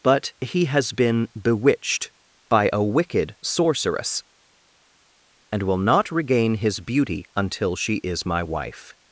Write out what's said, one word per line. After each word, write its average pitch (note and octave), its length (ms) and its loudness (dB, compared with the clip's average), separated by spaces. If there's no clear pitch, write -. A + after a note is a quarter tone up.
'But C3+ 380 2
he F3 240 0
has C#3 280 0
been A#2 340 2
bewitched A#2 720 0
by G#2+ 240 4
a G#2 100 0
wicked G#2 580 0
sorceress, - 840 0
and G2+ 120 -2
will F#2+ 140 0
not A2+ 340 2
regain B2 440 0
his G#2 260 -2
beauty F#2+ 440 -2
until F#2+ 400 -2
she A2 220 -4
is F2 280 -6
my F2 180 -2
wife. D#2 540 -8